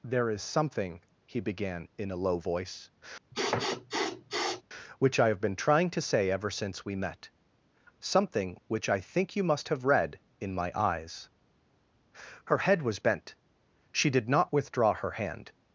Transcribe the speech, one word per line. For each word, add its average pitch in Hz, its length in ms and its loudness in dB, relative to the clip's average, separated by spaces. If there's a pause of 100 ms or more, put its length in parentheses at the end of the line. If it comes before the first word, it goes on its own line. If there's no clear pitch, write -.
"There 120 280 0
is 104 100 -4
something," 104 640 -2 (240)
he - 140 -4
began 92 540 -4
in 101 140 -6
a 92 60 -4
low 90 240 2
voice, 87 520 -4 (2000)
"which 135 200 4
I 117 80 6
have 101 140 2
been 104 120 0
trying 156 360 4
to 170 100 -2
say 104 300 2
ever 98 200 0
since - 360 -6
we 98 100 -4
met, 92 320 -6 (720)
something 107 580 0 (100)
which 110 200 0
I 101 140 2
think - 340 -2
you 202 80 0
must 156 240 0
have 135 160 -2
read 101 340 4 (220)
in 98 140 -4
my 90 200 -2
eyes." 85 540 -2 (1160)
Her 147 180 2
head 180 180 4
was 110 180 0
bent. - 360 0 (560)
She - 200 2
did 120 180 2
not 147 240 2
withdraw 123 400 2
her - 260 -4
hand. 95 320 -6 (240)